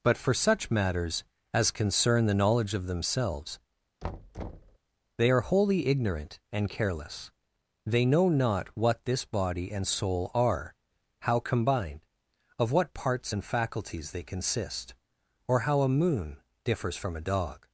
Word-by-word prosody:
But - - +5
for - - +1
such 220 - +2
matters 90 -6 0 0.3
as - - +5
concern 115 +3 +3
the 105 - +2
knowledge 100 +2 +3
of 95 -4 -3
themselves, 85 - -2 1.6
they 120 +2 +4
are 125 -1 +5
wholly 190 -1 +2
ignorant 90 - -1
and 105 -1 -1
careless; 90 -7 -5 0.6
they 120 +3 +3
know 155 +9 +5
not 125 - +1
what 115 +1 +1
this 125 0 -1
body 90 -3 -3
and 100 -2 -5
soul 90 -3 -1
are, 120 -5 +1 0.5
how 120 0 +2
combined, 115 - -1 0.5
of 120 +1 +1
what 180 +2 +2
parts 125 -3 -2
and 100 -3 -3
faculties 110 -9 -4
they 90 -2 -7
consist, 95 +1 -3 0.5
or 125 0 +3
how 145 0 +2
a 135 - +3
moon 135 - 0 0.3
differs - - -2
from - - -6
a 80 +1 -10
dog. 95 -3 -3
110 Hz, 140 wpm, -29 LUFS, 90-125 Hz, 1.6 s, But